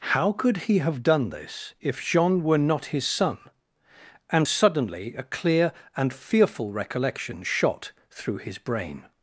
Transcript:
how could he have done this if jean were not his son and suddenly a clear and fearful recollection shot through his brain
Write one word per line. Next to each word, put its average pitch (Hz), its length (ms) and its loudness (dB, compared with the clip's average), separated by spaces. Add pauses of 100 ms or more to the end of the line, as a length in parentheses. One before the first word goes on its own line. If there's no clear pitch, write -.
how 170 300 2
could 240 240 2
he 196 220 2
have 139 240 0
done 147 260 4
this - 500 -12
if - 240 -4
jean 175 400 2
were 156 140 4
not 147 280 2
his 139 220 -4
son 156 300 0 (920)
and 160 180 4
suddenly 123 680 0
a 127 80 -8
clear 165 480 0 (240)
and 135 180 0
fearful 180 580 2
recollection 104 720 -6
shot - 480 -2 (180)
through - 300 -6
his - 180 -10
brain 90 520 -8 (140)